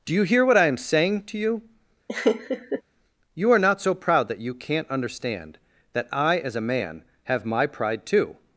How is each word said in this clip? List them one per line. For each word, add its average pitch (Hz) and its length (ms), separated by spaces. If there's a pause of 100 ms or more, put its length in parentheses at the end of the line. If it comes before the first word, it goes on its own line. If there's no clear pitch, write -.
Do 151 120
you 208 80
hear 240 220
what 254 120
I 180 80
am 135 120
saying 190 480
to - 120
you? 220 240 (1700)
You 208 160
are 220 80
not 190 200
so 190 140
proud 156 340
that 104 120
you 123 140
can't 156 360
understand 117 720 (320)
that 120 200
I 156 280
as 117 160
a 113 60
man 110 420 (200)
have 113 220
my 113 200
pride 113 400
too?" 143 320 (180)